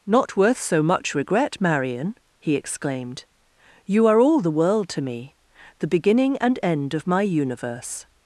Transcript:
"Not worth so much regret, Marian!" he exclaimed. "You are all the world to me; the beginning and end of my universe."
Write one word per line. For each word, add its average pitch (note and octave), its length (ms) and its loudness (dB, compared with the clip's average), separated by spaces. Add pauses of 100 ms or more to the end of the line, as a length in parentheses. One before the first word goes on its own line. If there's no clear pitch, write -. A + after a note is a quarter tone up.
"Not G#3+ 300 0
worth G#3 240 4
so D#3+ 220 0
much D#3 320 0
regret, F#3+ 480 -2
Marian!" C#3+ 540 -2 (240)
he D3+ 160 0
exclaimed. C3 720 -8 (600)
"You A3 220 4
are A3 120 6
all D4 200 4
the E3+ 120 0
world F3 380 0
to - 120 -6
me; B2 340 -8 (440)
the F3+ 80 -4
beginning A#3 500 2
and B3 260 0
end D3 300 -2
of D#3 120 -6
my F3+ 160 0
universe." C3 840 -4 (200)